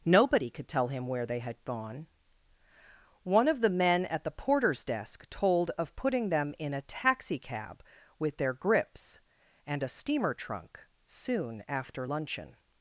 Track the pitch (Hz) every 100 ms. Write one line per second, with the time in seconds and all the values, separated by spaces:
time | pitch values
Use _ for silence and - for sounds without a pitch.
0 | 170 180 262 254 120 - 131 147 123 135
1 | 127 127 120 120 120 113 - 117 110 123
2 | 160 _ _ _ _ _ _ - - -
3 | _ _ 185 202 269 277 226 180 180 175
4 | 185 160 - - - 277 226 - - 110
5 | 104 - - - 196 175 170 - 165 -
6 | 269 247 214 156 147 - 147 139 - -
7 | 262 247 - 143 - 113 107 - - -
8 | - _ 156 - 135 127 185 214 - -
9 | - - _ _ _ _ - 143 131 -
10 | - 294 185 120 - 101 82 - - _
11 | - - - 240 123 110 - 139 131 -
12 | 127 151 156 - 73 - _ _